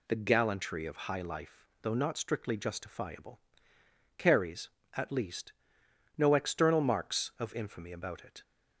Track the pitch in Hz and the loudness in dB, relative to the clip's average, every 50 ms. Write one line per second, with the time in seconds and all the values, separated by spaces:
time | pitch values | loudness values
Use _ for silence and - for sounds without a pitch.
0 | _ - 113 110 104 101 113 113 117 110 101 95 - - 90 80 78 78 78 - | _ -4 -4 -2 2 4 4 4 4 2 0 -2 -4 -6 -4 -4 -6 -6 -8 -8
1 | - - 95 95 90 85 80 78 78 - - - _ _ _ _ - 110 110 120 | -6 -4 -4 -4 -4 -6 -6 -8 -8 -12 -18 -20 _ _ _ _ -2 0 2 2
2 | 139 160 - - - - 156 - - - 117 101 - 92 - - - - - - | 0 0 -2 -4 -2 -2 -2 -2 0 -4 -4 -2 -2 -4 -4 -4 -10 -10 -6 -6
3 | 104 85 78 - - - 123 _ _ _ _ _ _ _ _ _ _ _ _ _ | -6 -6 -6 -12 -14 -16 -18 _ _ _ _ _ _ _ _ _ _ _ _ _
4 | _ _ _ - - 180 151 110 92 82 82 - - - _ _ _ _ - - | _ _ _ 2 6 6 6 6 4 0 -6 -10 -12 -14 _ _ _ _ -6 -6
5 | 135 - 143 135 104 85 - - - - _ _ _ _ _ _ _ _ _ _ | -4 -2 -2 -4 -4 -4 -8 -12 -14 -16 _ _ _ _ _ _ _ _ _ _
6 | _ _ _ - 151 147 147 143 - - - - 165 160 165 160 147 131 113 90 | _ _ _ 4 6 6 6 6 4 -2 0 4 4 4 4 4 4 2 2 0
7 | - _ - - - - _ - 120 110 - 117 107 101 - - 85 87 87 87 | -2 _ -4 -4 -4 -6 _ -6 -6 -4 -4 -6 -6 -6 -8 -12 -12 -10 -10 -8
8 | 90 92 85 - - - _ - - _ _ _ _ _ _ _ | -6 -8 -8 -8 -12 -20 _ -20 -20 _ _ _ _ _ _ _